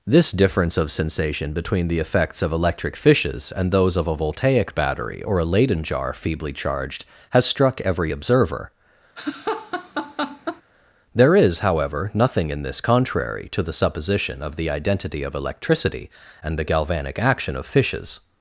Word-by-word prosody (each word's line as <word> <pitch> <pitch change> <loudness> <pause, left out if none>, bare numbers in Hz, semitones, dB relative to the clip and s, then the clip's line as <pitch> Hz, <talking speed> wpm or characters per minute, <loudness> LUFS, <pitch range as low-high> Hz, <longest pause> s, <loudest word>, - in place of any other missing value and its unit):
This 170 +2 +7
difference 95 -2 +2
of 80 -2 0
sensation 75 -1 -1
between 85 +2 -2
the 85 0 -1
effects 80 - 0
of - - -1
electric 85 +1 -1
fishes - - +3
and 90 -1 -2
those 95 -2 +3
of 85 -1 -1
a 80 - -1
Voltaic 100 - 0
battery - - -3
or - - -1
a 85 - +1
Leyden 95 -1 +2
jar - - -3
feebly 80 -2 -6
charged 70 - -5 0.3
has 125 0 +6
struck 130 -2 +3
every 90 -4 -1
observer; 120 - 0 2.4
there 135 +10 +7
is, 85 - +5
however, 75 +8 -1
nothing 110 - +1
in 70 0 -6
this 65 0 -1
contrary 125 +2 0
to - - -1
the - - -6
supposition 75 -6 0
of 75 -1 -8
the 80 -2 -3
identity 75 0 -2
of 70 0 -6
electricity - - 0 0.3
and 80 +1 -5
the 80 - -1
galvanic 75 -2 -2
action - - +1
of - - -8
fishes. - - 0
85 Hz, 155 wpm, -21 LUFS, 75-100 Hz, 2.4 s, This